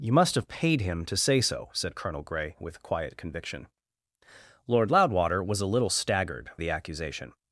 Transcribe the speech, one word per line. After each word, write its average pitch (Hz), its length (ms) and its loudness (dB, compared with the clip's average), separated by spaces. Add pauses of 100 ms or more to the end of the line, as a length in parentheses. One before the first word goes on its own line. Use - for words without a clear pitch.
"You 113 80 0
must 170 220 6
have 120 140 0
paid 160 340 0
him 85 240 -2
to 95 120 -4
say 135 240 4
so," 76 320 -2
said 85 200 -6
Colonel 76 300 -6
Grey 78 340 -6
with 85 240 -10
quiet 82 360 -4
conviction. 80 500 -10 (960)
Lord 117 260 4
Loudwater 95 520 4
was 98 160 -2
a 98 80 0
little 107 220 2
staggered 95 680 -2
the 82 140 -4
accusation. 76 640 -8 (180)